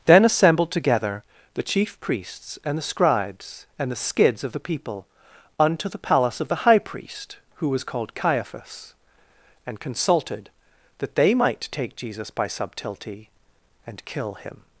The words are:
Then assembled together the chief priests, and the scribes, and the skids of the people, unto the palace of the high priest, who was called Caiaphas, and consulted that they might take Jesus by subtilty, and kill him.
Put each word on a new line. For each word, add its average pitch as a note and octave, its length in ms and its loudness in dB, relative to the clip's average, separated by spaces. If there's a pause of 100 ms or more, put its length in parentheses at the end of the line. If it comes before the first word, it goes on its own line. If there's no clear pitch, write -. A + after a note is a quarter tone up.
Then F#3 200 10
assembled E3+ 460 4
together A2 520 0 (300)
the - 100 -6
chief - 360 -2
priests, - 640 -8
and D3 140 -4
the D#3 60 -6
scribes, G#2 800 -2 (120)
and C3 140 -4
the B2 40 -4
skids C3 480 0
of A#2+ 100 -8
the C#3+ 60 -6
people, A2+ 460 -8 (540)
unto E3 300 2
the F#3+ 80 -10
palace B2+ 420 2
of D#3+ 80 -2
the - 160 -4
high A3+ 160 6
priest, - 580 -12 (180)
who - 120 -4
was C3 160 0
called A#2 320 -8
Caiaphas, - 760 -4 (760)
and A2 120 -10
consulted B2+ 720 -2 (500)
that - 180 -4
they E3 160 6
might B3 380 0
take - 260 -6
Jesus G#2+ 340 -10
by G#2+ 160 -2
subtilty, G#2 800 -10 (580)
and G#2+ 200 -14
kill A2 300 -6
him. - 260 -14 (200)